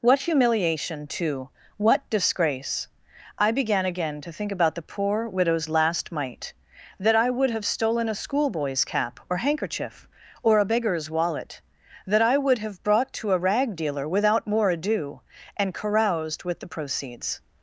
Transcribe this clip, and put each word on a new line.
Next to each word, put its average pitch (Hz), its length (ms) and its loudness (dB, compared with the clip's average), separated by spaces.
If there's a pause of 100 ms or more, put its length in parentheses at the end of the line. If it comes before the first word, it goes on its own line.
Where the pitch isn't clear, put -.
What 247 180 6
humiliation, 196 840 0
too; 143 460 -4 (260)
what 226 320 2
disgrace! 156 800 -2 (500)
I 214 140 2
began 214 340 0
again 165 360 -4
to 165 120 -10
think 208 180 -6
about 175 220 2
the 170 80 -6
poor 208 480 -4
widow's 165 400 0
last 160 420 0
mite, 143 420 -6 (460)
that 220 160 2
I 233 140 2
would 254 220 0
have 220 160 -4
stolen 226 420 0
a 214 60 -4
schoolboy's 185 720 -2
cap 127 340 -4 (100)
or 180 60 0
handkerchief, 185 720 -4 (340)
or 220 180 4
a 202 60 4
beggar's 190 460 -2
wallet, 160 500 -2 (460)
that 208 140 4
I 233 160 4
would 262 220 4
have 208 220 -8
brought 220 340 2
to 208 180 0
a 180 60 4
rag 208 360 2
dealer 147 320 -2
without 208 400 2
more 214 240 2
ado, 165 480 -2 (380)
and 196 180 -2
caroused 202 720 0
with 175 160 -2
the 175 100 -12
proceeds. 139 680 -6 (220)